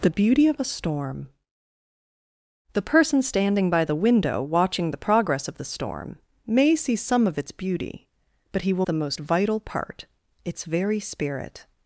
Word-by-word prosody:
THE 185 - +5
BEAUTY 235 - +5
OF 305 -2 0
A - - 0
STORM. 145 - -5 1.4
The - - 0
person 310 -3 +4
standing 200 -6 +1
by 165 -2 +3
the 150 - -2
window 220 - +2
watching 170 +4 +1
the 145 - -6
progress 170 -8 +1
of - - -11
the - - -8
storm - - -8 0.3
may 270 +8 +5
see 300 -7 -1
some 240 +1 +2
of 175 - -4
its 145 - -5
beauty, 185 -2 -6 0.4
but 195 -2 -3
he 190 0 +1
will 185 0 -1
the 180 -3 0
most 150 -1 -3
vital 185 +8 0
part, 215 - -8 0.4
its 175 - -6
very 185 +6 -1
spirit. 145 -8 -7
190 Hz, 165 wpm, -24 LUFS, 160-230 Hz, 1.4 s, THE